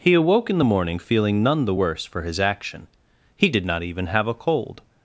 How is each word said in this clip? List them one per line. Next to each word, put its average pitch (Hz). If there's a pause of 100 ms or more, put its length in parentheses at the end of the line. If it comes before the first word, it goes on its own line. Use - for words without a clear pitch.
He 180
awoke 180
in 196
the 147
morning 92
feeling 104
none 143
the 98
worse 90
for -
his 85
action. 98 (480)
He 202
did 104
not 85
even 87
have 107
a 120
cold. - (220)